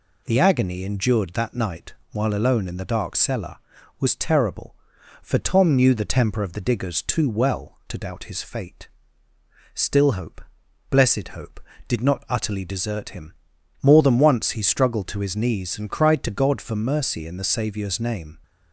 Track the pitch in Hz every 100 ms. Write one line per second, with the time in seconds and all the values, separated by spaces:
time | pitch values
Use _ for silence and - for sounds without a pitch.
0 | _ _ - 117 185 147 92 90 95 101
1 | 123 120 90 101 113 123 110 87 - -
2 | _ 107 107 104 120 120 92 90 92 113
3 | 85 - - 127 85 - _ - - _
4 | 135 - - 160 107 - - - _ _
5 | - - - - - 185 175 135 131 113
6 | - 131 113 107 98 101 92 110 92 -
7 | - - 143 107 135 78 67 _ _ 92
8 | 90 90 - 95 - 117 90 _ - _
9 | _ _ _ _ _ _ _ - - 139
10 | 143 95 82 - - _ _ _ _ 135
11 | 127 - 90 87 78 - - - - 117
12 | 127 135 - 120 - 98 90 98 107 104
13 | - 90 78 - _ _ _ _ 135 151
14 | 139 120 151 123 - 110 104 - 127 113
15 | 95 101 98 104 120 104 92 - 107 -
16 | 156 156 - 101 135 131 - 107 113 147
17 | 135 - 80 90 95 - 110 101 101 -
18 | 117 104 78 78 _ _ _